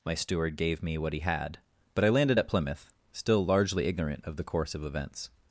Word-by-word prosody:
My 80 - -2
steward 80 -1 -1
gave 80 +1 -1
me 80 -3 -3
what 80 0 -3
he 75 - -3
had, 85 -1 -3 0.3
but 95 - +1
I 105 - +7
landed 130 0 +5
at - - +4
Plymouth 75 -8 -2 0.2
still 105 -5 +2
largely 95 -1 +3
ignorant 85 -5 -3
of 80 -2 -8
the - - -5
course - - -3
of 75 - -7
events. 70 -2 -7
85 Hz, 220 wpm, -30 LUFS, 75-95 Hz, 0.3 s, I